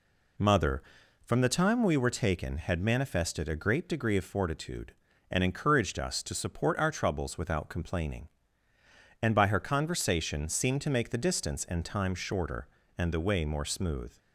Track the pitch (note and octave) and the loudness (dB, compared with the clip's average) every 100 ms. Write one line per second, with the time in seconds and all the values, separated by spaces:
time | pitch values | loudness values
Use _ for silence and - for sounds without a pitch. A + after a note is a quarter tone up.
0 | _ _ _ - G2+ G2+ D2+ C2 - - | _ _ _ 0 4 6 4 -2 -8 -20
1 | - _ - A#2+ B2+ - F#3+ A#3+ G#3+ D3 | -20 _ 0 2 2 4 2 4 2 2
2 | A#2+ - G2 F2+ C2 C#2 - E2+ G#2 A#2+ | 2 2 0 0 -2 -4 -2 0 2 0
3 | C#3 F2 E2+ - D#2 D#2 G2+ C3+ - D#3+ | 0 -2 -2 -4 -4 -2 0 0 -2 -2
4 | A#2 G2 - G2+ F2+ D#2 - A#1+ A1+ - | 2 0 0 -2 -2 -4 -8 -10 -10 -18
5 | _ _ _ F#2 F#2 F2+ D3 D3 F#2 - | _ _ _ 2 2 2 2 2 2 -4
6 | C2 - - - F#2 - D3+ - D#3 - | -4 -6 -6 -6 -6 -2 -2 0 -2 0
7 | F#2+ D2+ C#2 - E2 D#2 - F2 D#2+ F2+ | -2 0 -6 -6 -2 -2 -2 -8 -4 -4
8 | D#2 - - _ _ _ _ _ _ - | -4 -6 -14 _ _ _ _ _ _ -20
9 | - - A2+ G#2+ G2+ G2 - C#3 D#3 F3 | -20 -2 2 6 6 4 2 0 0 0
10 | - E2+ - D2 D#2 - B2+ C#3 D3+ B2+ | 2 0 0 -4 -4 0 0 0 0 0
11 | A2+ - F3 F3+ - C#2+ - E2+ E2+ G#2 | 0 -2 -2 -2 -4 -6 -2 -4 -2 -2
12 | F#2 F#2 - G2+ D2+ A#1 - _ _ - | -2 -2 -4 -2 -2 -6 -10 _ _ -2
13 | E2+ D#2+ F2+ G2 D2+ D2+ D2+ - F2+ C#2 | 0 0 2 0 0 -2 -4 -2 -2 -2
14 | A#1 - _ | -8 -16 _